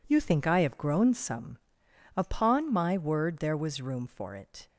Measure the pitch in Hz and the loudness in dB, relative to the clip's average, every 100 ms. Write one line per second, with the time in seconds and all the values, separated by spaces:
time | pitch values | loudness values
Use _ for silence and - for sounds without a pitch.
0 | - 302 - 156 160 180 151 - 147 151 | 2 2 4 2 4 2 2 -2 -2 2
1 | 247 240 - 117 127 - _ _ _ _ | 2 2 -4 -8 -8 -16 _ _ _ _
2 | - - 185 - 226 262 311 202 170 190 | -8 -6 -4 0 2 2 2 0 0 0
3 | 151 156 160 160 156 156 156 135 131 127 | 0 0 -2 -2 -2 -2 -4 -6 -6 -6
4 | 120 - 98 98 95 - - | -8 -10 -12 -10 -16 -20 -20